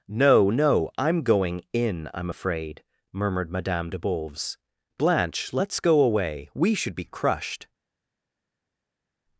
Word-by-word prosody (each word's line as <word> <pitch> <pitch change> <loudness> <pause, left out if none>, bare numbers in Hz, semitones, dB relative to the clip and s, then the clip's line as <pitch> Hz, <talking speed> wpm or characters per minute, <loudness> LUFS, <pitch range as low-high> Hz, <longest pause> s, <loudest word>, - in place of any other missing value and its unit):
"No, 110 -2 +6
no, 145 +7 +2
I'm 165 +1 +1
going 90 -3 +1
in, 105 -10 -2
I'm 90 0 -6
afraid," 80 -3 -5 0.3
murmured 95 -3 -2
Madame 90 -2 -3
de 95 - -6
Boves. 80 -5 -4 0.4
"Blanche, - - +1
let's 200 +2 0
go 160 -4 +5
away, 85 - 0
we 180 - +2
should - - -3
be - - -7
crushed." - - -3
95 Hz, 120 wpm, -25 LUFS, 85-130 Hz, 0.4 s, No